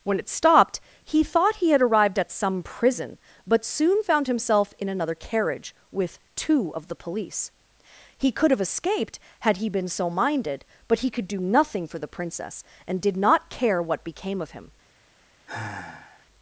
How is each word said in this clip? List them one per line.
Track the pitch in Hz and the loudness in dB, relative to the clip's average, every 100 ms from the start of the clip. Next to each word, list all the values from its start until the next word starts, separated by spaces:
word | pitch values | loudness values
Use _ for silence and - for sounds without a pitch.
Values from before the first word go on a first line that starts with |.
When | 196 196 | -2 -4
it | - | -4
stopped, | - 320 311 196 - - _ | 2 6 6 6 0 -16 _
he | - 311 | -2 0
thought | 311 330 381 427 | 2 2 2 2
he | 330 | 2
had | 285 | 4
arrived | 247 220 208 190 | 4 4 4 2
at | 175 | -2
some | - 196 185 | -2 -2 -2
prison, | 170 - 254 214 135 - _ - | -6 2 2 2 -10 -12 _ -20
but | - 226 | 0 0
soon | - - 320 403 | 0 0 2 2
found | 403 302 262 | 2 0 2
himself | 240 - 208 202 - | -2 2 2 2 -4
in | 196 | -6
another | 190 165 | -2 -4
carriage, | 165 - 220 185 131 - _ _ | -4 -4 -2 0 -4 -10 _ _
with | 190 180 - _ | -4 -4 -6 _
two | - - 302 175 | -8 0 2 2
of | 160 151 | -6 -10
the | 165 | -10
police. | - 196 180 - - _ _ _ _ - - _ | -8 -8 -6 -8 -10 _ _ _ _ -20 -20 _
He | 269 | -2
could | - 311 | 2 2
have | 233 | 2
escaped | 185 - 349 403 220 - - _ | -2 -4 -4 -2 -4 -8 -20 _
had | 220 185 | 0 0
he | 220 | 0
been | 185 180 | -2 -4
so | - 175 | -4 -2
minded, | 170 254 294 156 139 - _ _ | 0 0 0 -2 -6 -10 _ _
but | 151 | 0
he | 254 | 0
could | - 185 | -4 -6
do | 202 | -4
nothing | 180 240 302 202 165 | 2 2 2 -4 -6
for | 160 | -8
the | 151 | -10
princess, | - 175 - - - - - - | -8 -8 -8 -12 -14 -20 -20 -6
and | 190 | -2
did | 202 185 | 0 2
not | 202 302 - | 2 2 0
care | - 240 180 | -2 0 0
what | 165 151 | -2 -4
became | 170 - 190 196 | -6 -10 -8 -6
of | 156 | -8
him. | 117 90 _ _ _ _ _ _ _ - 113 107 95 87 - - _ _ _ | -12 -20 _ _ _ _ _ _ _ -14 -10 -10 -10 -14 -18 -20 _ _ _